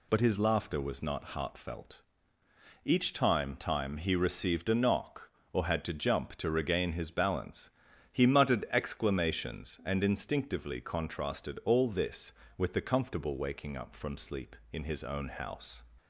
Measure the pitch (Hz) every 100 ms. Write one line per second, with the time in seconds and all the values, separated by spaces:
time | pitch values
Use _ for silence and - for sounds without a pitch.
0 | _ 107 117 101 107 110 - 76 69 67
1 | 76 71 - - 67 - - - - -
2 | _ _ _ _ _ _ - - - -
3 | - - 117 78 69 67 - 76 69 76
4 | 92 90 87 - 101 85 - 113 123 85
5 | - - - _ _ 92 85 80 87 78
6 | 120 101 64 - 82 80 82 85 90 85
7 | 80 - 98 78 50 - - _ - -
8 | _ - 123 139 135 117 - 120 - -
9 | 107 95 82 80 60 52 - - - 95
10 | 98 101 - 147 - 85 73 64 - 85
11 | 80 - 71 71 92 - - 120 127 90
12 | 76 - - - - - 92 104 - 131
13 | 123 87 73 67 69 71 73 67 - -
14 | 73 71 - 69 60 - - 78 76 73
15 | 64 71 69 - 52 - - - - -